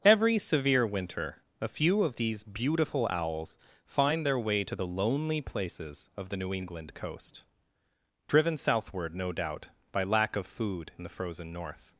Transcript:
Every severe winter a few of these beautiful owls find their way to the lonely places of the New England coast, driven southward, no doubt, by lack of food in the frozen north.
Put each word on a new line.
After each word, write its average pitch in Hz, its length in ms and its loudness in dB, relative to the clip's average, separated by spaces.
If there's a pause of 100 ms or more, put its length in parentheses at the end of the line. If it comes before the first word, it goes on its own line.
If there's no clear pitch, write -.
Every 220 360 6
severe 135 480 4
winter 92 560 -2 (200)
a 117 40 -2
few 180 340 2
of 147 160 -2
these 113 260 -2
beautiful 131 680 0
owls 82 480 -4 (280)
find 151 400 2
their 135 140 2
way 107 240 0
to 98 140 -4
the 95 120 -2
lonely 135 540 0
places 85 800 -6
of 95 100 -8
the 98 80 -4
New 95 160 -4
England 90 420 -6
coast, - 500 -10 (840)
driven 156 300 4
southward, 92 580 0
no 92 160 -2
doubt, 82 380 -4 (240)
by 98 100 2
lack 107 320 2
of 98 100 -2
food 95 520 -6
in 87 60 -10
the 85 120 -10
frozen 85 380 -6
north. 85 460 -10